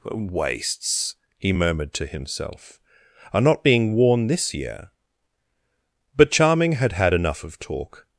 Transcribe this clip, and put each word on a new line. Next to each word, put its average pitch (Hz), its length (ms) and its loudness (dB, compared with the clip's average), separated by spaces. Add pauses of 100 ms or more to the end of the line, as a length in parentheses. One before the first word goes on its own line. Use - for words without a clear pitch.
Waists," 80 1080 -6 (220)
he 98 160 -2
murmured 85 440 0
to - 120 -6
himself, - 720 -12 (540)
"are 104 80 2
not 147 220 2
being 117 320 4
worn 120 320 4
this 170 280 -2
year." 60 360 -10 (1200)
But 147 160 6
Charming 165 420 2
had 127 200 0
had 90 220 2
enough 85 320 0
of 78 140 -16
talk. - 480 -10 (120)